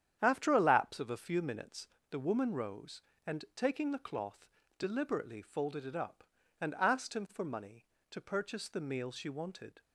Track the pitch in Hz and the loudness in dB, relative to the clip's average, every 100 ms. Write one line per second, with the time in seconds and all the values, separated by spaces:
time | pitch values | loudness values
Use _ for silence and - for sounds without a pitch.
0 | _ _ 226 262 - 277 156 123 - - | _ _ 4 4 4 6 8 8 6 -6
1 | 120 120 - 175 160 107 - - - _ | -4 -4 0 0 0 -4 -8 -14 -16 _
2 | _ 147 139 226 254 151 107 101 - - | _ -4 0 2 2 0 -4 -6 -14 -16
3 | _ _ - 156 - - 262 285 294 277 | _ _ -6 -6 -8 0 0 0 -2 -2
4 | - 127 101 - - _ _ _ 185 233 | -4 -4 -4 -6 -20 _ _ _ -2 -2
5 | 196 170 - 110 - - 147 147 131 165 | 0 -2 -2 -12 -6 -2 -2 -2 -6 -4
6 | 120 _ - _ _ _ 160 - 190 262 | -4 _ -20 _ _ _ -4 4 4 4
7 | - 226 202 - 170 113 101 113 _ _ | 0 -6 -6 -4 -4 -4 -6 -16 _ _
8 | _ - - 196 202 220 - 175 143 131 | _ -14 -4 -4 -2 -8 -6 -6 -2 -2
9 | 123 - 151 139 175 - 110 - _ | -2 -6 -8 -6 -8 -8 -16 -16 _